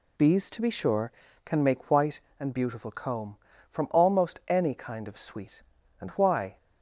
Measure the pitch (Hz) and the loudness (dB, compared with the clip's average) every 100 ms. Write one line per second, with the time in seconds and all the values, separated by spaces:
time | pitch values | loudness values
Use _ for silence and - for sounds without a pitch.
0 | _ - 151 190 - - 233 - 143 107 | _ 2 2 4 0 -2 -4 0 0 0
1 | 117 _ - _ - 156 139 127 - 147 | -2 _ -20 _ -4 2 2 0 2 2
2 | 151 - _ _ 139 127 123 113 110 - | 2 -6 _ _ -6 -2 -4 -4 -12 -10
3 | 135 120 104 101 _ _ _ - 143 165 | -8 -6 -8 -14 _ _ _ -6 0 4
4 | 180 196 175 - - 180 170 120 - 113 | 4 4 0 -6 -2 0 0 -4 -8 -8
5 | 107 - - 113 95 - _ _ _ _ | -10 -10 -12 -12 -14 -18 _ _ _ _
6 | 190 - 196 143 98 - _ _ | -10 0 2 2 -4 -12 _ _